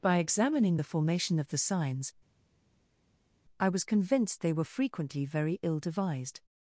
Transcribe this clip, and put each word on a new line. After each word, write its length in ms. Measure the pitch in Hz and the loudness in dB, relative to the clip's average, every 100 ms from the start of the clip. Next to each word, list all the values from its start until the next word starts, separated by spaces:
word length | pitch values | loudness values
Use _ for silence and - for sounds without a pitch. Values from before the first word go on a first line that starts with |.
By 160 | 190 175 | 4 2
examining 600 | 160 - 262 302 202 165 | 2 2 2 4 2 2
the 80 | |
formation 560 | 151 165 156 175 - 165 | 0 0 2 0 0 0
of 80 | 143 | 0
the 80 | 143 | -2
signs, 560 | - 190 143 131 135 - _ _ _ _ _ _ _ _ _ _ _ _ - - | 0 0 0 -2 -6 -10 _ _ _ _ _ _ _ _ _ _ _ _ -20 -2
I 120 | 190 | 0
was 160 | 185 | 0
convinced 560 | - 214 180 269 208 - | 2 2 2 2 0 0
they 120 | 170 | 0
were 120 | 156 | 0
frequently 600 | 160 - 269 - 143 143 | -2 -2 -4 -2 -6 -4
very 320 | 139 151 151 175 | -2 -2 -2 -2
ill 160 | 170 156 | -2 -2
devised. 640 | 170 160 190 135 127 - _ _ | -4 -4 -2 -4 -8 -12 _ _